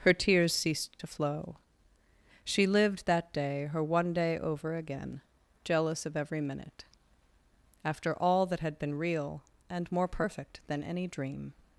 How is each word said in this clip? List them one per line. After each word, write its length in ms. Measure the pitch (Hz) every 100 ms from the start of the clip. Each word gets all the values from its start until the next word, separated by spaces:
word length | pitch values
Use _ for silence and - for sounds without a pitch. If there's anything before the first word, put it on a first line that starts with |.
Her 120 | 185
tears 380 | 175 - 185 170
ceased 480 | - 165 151 - -
to 100 | -
flow, 480 | - 147 151 170 160 _ _ _ _ _ _ _ -
she 240 | - - 196
lived 400 | 202 208 190 -
that 260 | 170 -
day 320 | - 139 143 147
her 100 | 160
one 300 | 156 170 175
day 240 | 170 170 160
over 380 | - 147 160
again, 460 | 165 156 139 131 139 _ _ _ _
jealous 400 | - 165 160 160
of 100 | 156
every 240 | 151 143 156
minute. 460 | 143 135 147 - - _ _ _ _ _ _ _ _ _
After 300 | 156 151 165
all 320 | - 180 185
that 140 | 185 180
had 180 | 160 151
been 160 | 147
real, 500 | 147 170 160 147 151 _ _ _
and 200 | 180 175
more 200 | 180 180
perfect 500 | - 208 - - - -
than 160 | 147
any 240 | - 180 180
dream. 460 | - 135 143 139 - _